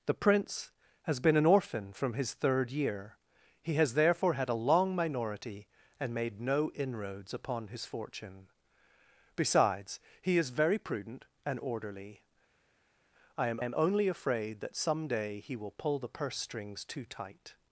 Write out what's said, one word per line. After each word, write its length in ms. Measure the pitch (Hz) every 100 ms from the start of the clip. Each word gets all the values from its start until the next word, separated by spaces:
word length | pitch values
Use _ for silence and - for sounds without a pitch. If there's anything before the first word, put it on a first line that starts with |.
| -
The 60 |
prince 560 | - 214 202 - - - _ _ _
has 160 | - 127
been 180 | 156 156
an 80 |
orphan 460 | 156 196 - 113 98
from 220 | - 131
his 180 | 113 123
third 380 | - 139 131 120
year; 460 | 139 135 101 104 - _ _ _ _
he 140 | -
has 180 | 151 147
therefore 400 | 127 160 170 185
had 160 | 135 127
a 80 | 117
long 380 | 120 170 190
minority 720 | 185 165 131 113 104 120 101 - _ _ _
and 120 | 127
made 300 | 117 117 101
no 300 | 123 143 156
inroads 600 | - 135 117 98 98 95
upon 320 | 123 - 120 107
his 180 | 113
fortune. 640 | - 120 107 - 101 95 95 _ _ _ _ _ _ _ _
Besides, 640 | - 165 165 110 98 104 - _ -
he 200 | 180 175
is 100 | 139
very 300 | 127 160 208
prudent 460 | - 113 101 117 - _
and 140 | 147 131
orderly; 640 | 135 113 104 98 101 98 _ _ _ _ _ _ _ _ _ _ _ -
I 120 | 123
am 120 | 110
am 120 | 120 135
only 320 | 160 202 196
afraid 500 | 170 143 117 107 110
that 160 | -
some 320 | - - 156 156
day 320 | 117 104 104
he 160 | -
will 160 | 117 104
pull 300 | - 156 143
the 80 | 120
purse 280 | - 139 -
strings 460 | - 117 104 101
too 220 | - 151
tight. 500 | 117 - 98 92 - - _